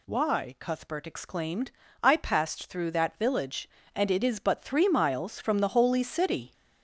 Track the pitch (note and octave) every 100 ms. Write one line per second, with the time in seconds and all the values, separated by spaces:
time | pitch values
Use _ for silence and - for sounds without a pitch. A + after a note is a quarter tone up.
0 | - G#3+ D4+ F#3 B2 - - D#3+ - D3+
1 | E3 - - F3+ D#3+ F3+ C4 _ - _
2 | B3 D#4+ - F3+ D#3+ - - F3+ E3+ E3
3 | E3 _ A#3 B3+ C3+ - - _ - -
4 | G3+ F#3+ B3+ G#3+ - D#3+ - C#4+ G4 C4+
5 | D#3 B2+ F#3 - - G#3 G3 A#3+ B3 B3+
6 | B3 - F4+ D3+ A#2 _ _ _